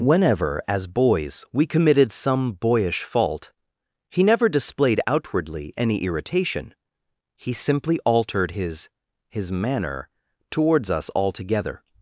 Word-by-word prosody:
Whenever, 160 +8 +2
as 100 -2 -2
boys, 90 - +2
we 150 +6 +2
committed 150 -6 +4
some 130 +4 +1
boyish 115 -6 +1
fault, - - -2 0.6
he 185 - +1
never 230 +3 +5
displayed 140 - +1
outwardly 80 - -3
any 110 -5 -1
irritation 160 - -3 0.6
he 125 - -7
simply 145 +7 +1
altered 105 -7 +1
his 85 -4 -4 0.4
his 95 -4 -7
manner 90 - -4 0.4
towards 155 -10 +2
us - - -1
altogether. 95 +2 -2
115 Hz, 115 wpm, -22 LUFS, 95-150 Hz, 0.6 s, never